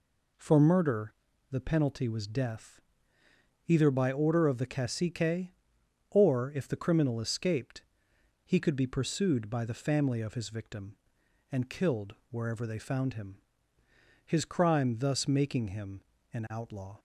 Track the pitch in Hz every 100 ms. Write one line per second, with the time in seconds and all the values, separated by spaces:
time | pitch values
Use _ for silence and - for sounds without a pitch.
0 | _ _ _ _ - 151 151 185 156 110
1 | 107 _ _ _ _ 131 - 160 143 -
2 | 120 110 104 113 123 113 - - _ _
3 | _ _ _ _ _ _ - 165 151 131
4 | 127 135 151 165 156 123 131 - 120 -
5 | 175 - 165 175 180 _ _ _ _ _
6 | _ 202 196 123 131 147 - - - 165
7 | 139 113 110 - 180 151 117 - _ _
8 | _ _ _ _ _ 180 - 135 131 143
9 | 120 - 196 127 107 120 117 113 - 151
10 | 139 117 107 127 110 113 - 107 98 -
11 | _ _ _ _ _ 131 127 - 185 117
12 | 101 - _ 117 117 113 117 110 - 135
13 | 131 113 98 95 _ _ _ _ _ _
14 | _ _ _ 165 - - 175 156 127 113
15 | 139 131 - 139 143 131 107 104 98 98
16 | _ _ _ 120 110 113 113 104 95 101